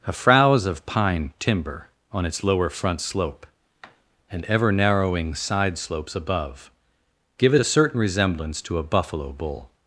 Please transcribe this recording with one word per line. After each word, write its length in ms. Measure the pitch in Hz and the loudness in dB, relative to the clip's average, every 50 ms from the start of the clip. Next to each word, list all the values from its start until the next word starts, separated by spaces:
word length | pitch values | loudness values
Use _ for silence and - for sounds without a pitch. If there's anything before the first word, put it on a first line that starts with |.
| _ | _
A 60 | - - | -8 -8
frowse 520 | - - 127 127 135 139 139 139 123 95 | 2 4 6 6 8 6 6 4 2 2
of 200 | 98 85 - _ | -2 -4 -6 _
pine 460 | - - 110 104 98 90 82 78 71 _ | -4 -2 0 2 2 0 0 -2 -4 _
timber 520 | _ - - 107 90 76 73 - 80 - _ _ _ _ _ | _ -2 0 0 0 -2 -6 -10 -12 -16 _ _ _ _ _
on 140 | - 98 90 | -4 -2 -2
its 180 | 82 - - - | -2 -4 -2 0
lower 260 | 98 98 92 90 82 | 0 2 2 0 -2
front 320 | - - - 95 85 78 | -2 -4 -2 -2 -2 -2
slope, 440 | - - - 98 90 80 65 _ - _ _ _ _ _ _ _ - - _ _ _ _ _ _ _ _ | -6 -6 -2 -2 -2 -2 -4 _ -20 _ _ _ _ _ _ _ -20 -20 _ _ _ _ _ _ _ _
and 120 | 95 87 85 | -10 -10 -4
ever 260 | - 107 110 117 110 | 0 0 2 2 2
narrowing 640 | 98 98 101 104 101 98 95 95 90 87 80 80 78 | 2 2 2 2 2 2 2 0 0 -2 -2 -4 -6
side 420 | - - - 107 98 98 98 87 | -6 -6 -4 -2 0 0 -2 -2
slopes 380 | - - - 85 78 76 - - | -6 -8 -8 -8 -8 -8 -8 -10
above, 560 | 95 80 98 92 85 76 71 69 - - - _ _ _ _ _ _ _ _ _ _ _ _ _ | -8 -4 -4 -4 -4 -4 -8 -12 -18 -20 -20 _ _ _ _ _ _ _ _ _ _ _ _ _
give 160 | - 123 131 139 | 2 2 4 6
it 80 | |
a 60 | 147 120 | 4 2
certain 360 | - - 147 156 151 - 120 | 4 4 4 4 4 2 0
resemblance 640 | 110 98 87 104 98 95 87 78 80 78 78 - | 0 0 2 2 2 2 0 -2 -6 -8 -8 -10
to 160 | - - 87 | -8 -4 -4
a 60 | 82 76 | -4 -2
buffalo 480 | 76 - 95 85 - - 78 71 69 | 2 0 0 0 0 -6 -8 -8 -8
bull. 400 | 69 71 82 76 71 62 60 - _ _ _ | -8 -8 -8 -8 -8 -10 -14 -20 _ _ _